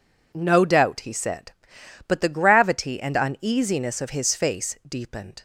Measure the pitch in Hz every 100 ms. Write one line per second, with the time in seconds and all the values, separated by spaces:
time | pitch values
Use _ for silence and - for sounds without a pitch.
0 | _ _ _ 160 170 175 185 160 123 -
1 | - 110 - - - _ _ - - -
2 | - 185 170 151 190 214 202 - 139 123
3 | 139 131 135 - 214 240 220 165 123 -
4 | 135 143 123 - 160 90 - - 139 131
5 | 117 113 98 85